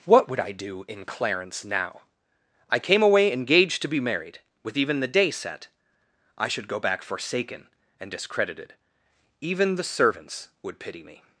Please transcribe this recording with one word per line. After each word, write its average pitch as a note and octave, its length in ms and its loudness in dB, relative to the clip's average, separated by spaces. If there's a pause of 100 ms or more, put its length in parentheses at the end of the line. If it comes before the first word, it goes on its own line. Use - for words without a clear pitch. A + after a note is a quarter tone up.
What A3+ 220 8
would B2+ 120 -2
I G2 120 -4
do G2 360 -8
in G2+ 180 -12
Clarence F#2 580 -4
now? G2 380 -4 (680)
I B2 100 0
came G3+ 240 4
away G3+ 280 6
engaged D3 500 2
to - 60 -4
be C#3 120 -2
married, F#2 400 -4 (240)
with A2 140 -4
even C#3 220 0
the C3 80 0
day F3+ 220 4
set; - 380 -10 (720)
I A2 100 -2
should - 200 -6
go G#2 120 -4
back F#2+ 240 -2
forsaken - 640 -8 (320)
and F#2+ 100 -12
discredited; F2+ 640 -6 (680)
even F#3 340 0
the F3 80 -4
servants - 680 -2 (140)
would F#2+ 160 -8
pity E2+ 240 -12
me." - 180 -20 (180)